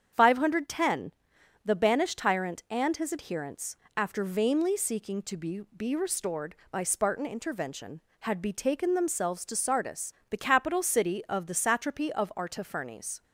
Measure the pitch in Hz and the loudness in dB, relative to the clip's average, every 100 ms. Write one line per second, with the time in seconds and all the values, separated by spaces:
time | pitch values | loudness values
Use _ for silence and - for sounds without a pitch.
0 | _ - 233 254 311 330 294 - 320 156 | _ 8 8 8 4 2 -2 0 2 2
1 | 90 _ _ _ _ _ 208 196 214 247 | -4 _ _ _ _ _ -2 4 4 4
2 | 370 - 220 190 185 170 _ 226 277 320 | 2 0 2 2 0 -6 _ 0 0 0
3 | 311 - - 170 143 - - - _ - | -4 -6 -6 -6 -6 -8 -10 -10 _ -4
4 | 202 - 190 185 226 294 349 403 - 220 | -2 -2 -2 2 2 4 2 0 -2 -2
5 | - 196 - 180 165 190 208 175 220 302 | -4 -6 -6 -6 -6 -6 -10 -8 -4 -2
6 | 370 - 190 160 151 - _ 185 180 - | -2 -2 -2 -4 -6 -12 _ -4 -2 2
7 | 202 - 196 226 330 220 139 143 104 156 | 0 0 -4 -4 -6 -4 -6 -6 -12 -16
8 | _ _ 226 190 208 190 262 285 359 359 | _ _ -4 -2 -2 0 0 0 2 2
9 | 349 - 175 180 - 226 - 262 - - | 2 0 -2 -2 -4 -2 0 0 0 -6
10 | - _ _ - 247 262 311 359 359 247 | -10 _ _ -6 4 4 4 0 2 2
11 | 175 190 - 196 170 180 233 233 294 - | 2 -2 -4 -4 -2 -2 2 2 0 -4
12 | 208 - 202 - 175 - 196 170 127 110 | -4 -2 -4 -4 -8 -8 -6 -6 -8 -10
13 | - - _ | -10 -10 _